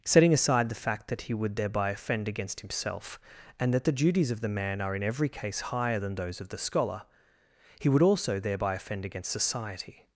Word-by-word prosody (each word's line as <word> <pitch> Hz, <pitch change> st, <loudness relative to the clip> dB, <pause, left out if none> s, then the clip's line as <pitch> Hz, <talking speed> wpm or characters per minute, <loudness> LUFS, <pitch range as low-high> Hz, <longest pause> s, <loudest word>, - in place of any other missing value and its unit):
Setting 165 Hz, -1 st, +8 dB
aside 125 Hz, -5 st, +5 dB
the 115 Hz, -, -6 dB
fact 105 Hz, 0 st, -4 dB
that -, -, -4 dB
he 120 Hz, -, -5 dB
would 110 Hz, -2 st, -2 dB
thereby 100 Hz, -1 st, 0 dB
offend 105 Hz, +1 st, -3 dB
against 100 Hz, -2 st, -5 dB
himself, -, -, -5 dB, 0.4 s
and 125 Hz, 0 st, +2 dB
that 125 Hz, 0 st, +2 dB
the 160 Hz, -, +4 dB
duties 160 Hz, +1 st, +3 dB
of 115 Hz, -2 st, -4 dB
the 110 Hz, -, -2 dB
man 100 Hz, -1 st, -3 dB
are 95 Hz, 0 st, -2 dB
in 100 Hz, -, -3 dB
every 130 Hz, +8 st, 0 dB
case 105 Hz, -5 st, -5 dB
higher 120 Hz, -3 st, 0 dB
than 100 Hz, -1 st, -5 dB
those 90 Hz, +1 st, -6 dB
of 95 Hz, -, -11 dB
the -, -, -8 dB
Scholar: -, -, -1 dB, 0.8 s
he -, -, +2 dB
would 140 Hz, +2 st, +6 dB
also 175 Hz, -, +4 dB
thereby 100 Hz, -1 st, -1 dB
offend 95 Hz, +1 st, -6 dB
against 95 Hz, -1 st, -6 dB
society. 105 Hz, -3 st, -3 dB
105 Hz, 205 wpm, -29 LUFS, 100-125 Hz, 0.8 s, Setting